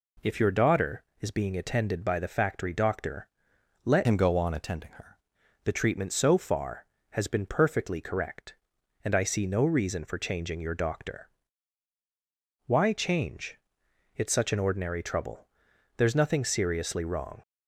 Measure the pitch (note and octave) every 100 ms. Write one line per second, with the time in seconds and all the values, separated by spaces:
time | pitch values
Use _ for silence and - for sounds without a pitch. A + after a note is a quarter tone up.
0 | _ - G#2 - G#2+ G2 B2+ E3 D2+ -
1 | _ _ G#2 A2 G2+ F#2 - B2 A2 F2
2 | G2 F2+ E2+ - G2+ - F#2 E2+ A2 -
3 | - C#2+ - _ _ _ _ _ A2+ D#3
4 | A#2+ G2+ F#2 F2 F2 D#2 - E2 - -
5 | - _ _ _ _ _ - - A2+ -
6 | G2 - C3+ F#3 - D2+ C2+ A#1 _ _
7 | _ - G2 G#2+ G2 - D#3 B2 - E2+
8 | - F#2 D#2+ - - - _ _ _ _
9 | G#2+ G2+ F#2 - F#2+ G2+ D3+ D#3 F#2+ F#2
10 | D2+ F2 - F2+ E2+ E2 E2 E2 E2 D#2+
11 | - - - _ _ _ _ _ _ _
12 | _ _ _ _ _ _ - B2 G#3 G#3
13 | - F3 F2 - - - _ _ _ _
14 | _ - - - A#2 G#2 G2 G2 F2 F2
15 | - E2+ - - _ _ _ _ _ -
16 | A#2 C#3 D3 D#3 B2 - F2+ E2+ E2 F2+
17 | E2 E2+ C2 - _ _